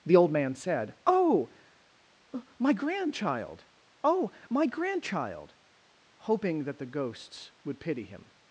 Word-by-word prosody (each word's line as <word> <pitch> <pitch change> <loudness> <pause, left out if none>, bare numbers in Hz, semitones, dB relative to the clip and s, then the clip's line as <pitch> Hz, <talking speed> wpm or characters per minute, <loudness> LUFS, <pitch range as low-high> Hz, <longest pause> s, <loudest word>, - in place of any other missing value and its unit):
The 170 +3 +8
old 175 -2 +9
man 140 -3 +1
said, 175 +5 -3
"Oh! 365 -2 +5 1.1
My 270 +4 +4
grandchild! 315 +1 -3 0.4
Oh! 340 +5 +3 0.2
My 285 +6 +3
grandchild!" 350 +6 -4 0.7
hoping 190 -9 0
that 140 0 -7
the 135 - -8
ghosts 125 -5 -8
would - - -7
pity - - -5
him. - - -19
225 Hz, 120 wpm, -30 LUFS, -, 1.1 s, old